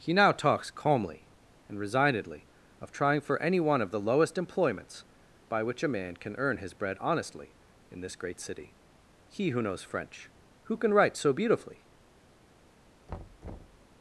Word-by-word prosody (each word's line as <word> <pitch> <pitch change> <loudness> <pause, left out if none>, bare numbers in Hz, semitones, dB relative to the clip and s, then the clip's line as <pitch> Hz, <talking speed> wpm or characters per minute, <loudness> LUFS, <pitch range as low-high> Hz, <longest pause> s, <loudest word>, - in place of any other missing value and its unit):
He 160 - -1
now 200 0 +9
talks - - +1
calmly - - -1 0.4
and 105 - -11
resignedly 130 +8 0 0.3
of - - -15
trying 145 +1 +2
for 140 - -1
any 175 +4 +2
one 150 -7 +3
of 95 - -7
the 110 - -2
lowest 135 +10 +3
employments 180 -3 -2 0.4
by 110 -1 -1
which 125 +5 -4
a 160 -5 +1
man 90 -4 -6
can 105 +3 -10
earn 140 0 +1
his 90 -2 -11
bread 95 +1 -5
honestly - - -3 0.4
in 90 - -14
this 90 - -9
great - - -9
city - - -11 0.5
he 190 -5 -3
who 120 - -1
knows 100 -6 -4
French, - - -9 0.3
who 225 - -4
can 225 -1 +2
write 205 -3 +6
so 145 -2 +3
beautifully! 210 +10 -1
140 Hz, 160 wpm, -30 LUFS, 105-165 Hz, 0.5 s, now